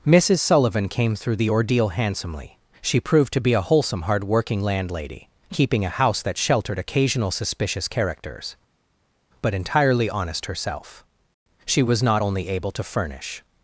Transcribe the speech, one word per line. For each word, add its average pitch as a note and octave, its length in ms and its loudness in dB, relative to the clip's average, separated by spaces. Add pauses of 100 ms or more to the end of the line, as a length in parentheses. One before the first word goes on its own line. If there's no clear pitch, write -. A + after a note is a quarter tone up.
Missus F3 380 4
Sullivan A2+ 480 2
came A2+ 260 0
through A2+ 200 -2
the G#2+ 160 0
ordeal A2+ 380 2
handsomely. F2+ 680 -4 (240)
She - 180 0
proved D3 340 2
to C3 80 0
be A#2+ 120 2
a G#2 80 4
wholesome, A#2 420 2
hard G#2 200 0
working G#2+ 360 0
landlady, F#2 720 -4 (240)
keeping B2 320 2
a F2 40 -2
house A#2 340 0
that - 160 -4
sheltered A#2 400 0
occasional B2+ 500 0
suspicious - 580 -4
characters, - 680 -6 (840)
but G#2+ 140 0
entirely A#2+ 540 2
honest F2 380 -4
herself. - 580 -8 (600)
She - 180 2
was A#2 200 2
not G#2+ 180 2
only G2 300 -2
able F#2+ 220 -2
to G2+ 120 -6
furnish - 640 -6 (180)